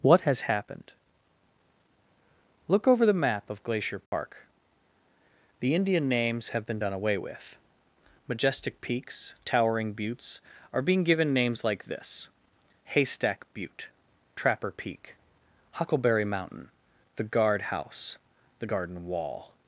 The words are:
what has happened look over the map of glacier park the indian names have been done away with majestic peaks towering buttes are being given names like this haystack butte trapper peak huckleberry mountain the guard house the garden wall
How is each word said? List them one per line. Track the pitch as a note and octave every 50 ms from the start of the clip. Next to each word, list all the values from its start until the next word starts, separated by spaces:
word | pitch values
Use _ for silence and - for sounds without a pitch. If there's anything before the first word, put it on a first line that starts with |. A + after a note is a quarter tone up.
what | - C3+ E3 F#3
has | - D#3 C3+ -
happened | - - A2 G#2 - - - G1+ - - - _ _ _ _ _ _ _ _ _ _ _ _ _ _ _ _ _ _ _ _ _ _ _ _ _ _ _ _ _ _ _ _ _ _ -
look | F3 G#3+ -
over | C4+ B3+ A3+ A#3+
the | G#3+ G3+ F3+
map | D3+ B2 G#2+ G#2 - -
of | A2 - _
glacier | A#2 A2+ G#2+ G2+ - G2+ F#2
park | _ _ G#2 D#2+ - - - - - _ _ _ _ _ _ _ _ _ _ _ _ _ _ _ _ _ _ _ _ _ _ _
the | - B2+ D3+
indian | F3+ G3 G3 F#3 E3 D3
names | C3 B2+ A#2+ A#2 A#2 A#2 A#2 A2+ -
have | - A2+ G#2+
been | - A2
done | G#2+ G#2+ G2
away | G2 F#2+ G2+ G#2+ G#2
with | F#2+ - - - - - - - - _ _ _ _ _ _ _ _ _ - - _ _ -
majestic | A#2+ A#2 C#3 C3+ C3 - - - - _
peaks | - - B2 B2+ - - - - - - - _ _
towering | - - A#2+ A2+ A2+ A2+ A2+ A2 A2 G2+
buttes | A2 G#2 G#2+ B2 - - - - - _ - - - - - -
are | B2+
being | C3+ E3+ F#3 F#3+
given | F3 E3 E3 D#3+ D#3+ D3+
names | C3+ C3 B2 A#2+ A#2 A2 -
like | A2 G#2 - -
this | - D#2+ - - - - - - - _ _ _ _ _ _ _ _ _ _ _ -
haystack | - D3 C#3 - - - - G#2+ G2 - - _ _
butte | A2 F2+ - _ - - - _ _ _ _ _ _ _ _ _
trapper | - - C3 A2 - - G2+
peak | - - - G2 E2 - - - - _ _ _ _ _ _ _ _ _ _ _
huckleberry | - - E3+ - E3 C3+ A#2+ B2 A2+ A2 G#2
mountain | G#2 G2+ F#2+ F#2 - - - C2+ - _ _ _ _ _ _ _ _ _
the | - A2+
guard | G#2+ - A#2 A2 G#2+ G#2 G2 - -
house | - E2 C#2 - - - - - - - _ _ _ _ _ _ _ _
the | A2+
garden | G#2 G#2+ G2 F2 F2 F2+ F2 F2
wall | F2 F2+ E2+ D#2+ C#2+ A#1+ G1+ - - _ _ _